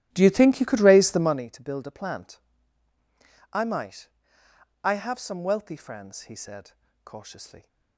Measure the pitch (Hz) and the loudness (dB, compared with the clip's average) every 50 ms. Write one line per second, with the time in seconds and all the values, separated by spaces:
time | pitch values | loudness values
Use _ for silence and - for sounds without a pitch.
0 | _ _ _ - 190 196 196 - 262 269 262 - 262 - - 220 202 196 190 196 | _ _ _ 4 4 4 6 6 6 6 6 2 -2 -2 0 6 8 8 8 8
1 | 190 - - 180 165 160 147 135 120 117 - - 120 143 139 139 131 139 _ - | 6 4 0 0 0 0 -2 -2 -6 -14 -16 -16 -12 -10 -10 -10 -10 -12 _ -12
2 | 202 185 147 95 92 - - _ _ _ _ _ _ _ _ _ _ _ _ _ | -10 -10 -10 -10 -12 -18 -20 _ _ _ _ _ _ _ _ _ _ _ _ _
3 | _ _ _ _ _ _ _ _ - _ - 202 226 233 208 156 113 95 - - | _ _ _ _ _ _ _ _ -20 _ -6 -6 -4 -4 -4 -6 -8 -10 -14 -20
4 | - _ _ _ _ _ _ _ _ _ _ _ - _ _ _ - 190 208 202 | -20 _ _ _ _ _ _ _ _ _ _ _ -20 _ _ _ -4 -4 -4 -2
5 | 196 233 247 247 - - 196 180 175 185 208 214 208 - 165 143 - - 117 104 | -6 -10 -10 -10 -10 -12 -10 -6 -4 -2 -4 -4 -4 -12 -16 -14 -14 -16 -16 -14
6 | 98 98 - - - - 113 - - - 101 101 95 - _ _ _ _ _ _ | -16 -18 -18 -20 -18 -18 -16 -16 -16 -16 -16 -18 -18 -20 _ _ _ _ _ _
7 | _ - - 107 101 - - 101 - - - 85 _ _ _ _ _ _ _ | _ -20 -20 -18 -18 -18 -20 -20 -20 -20 -20 -20 _ _ _ _ _ _ _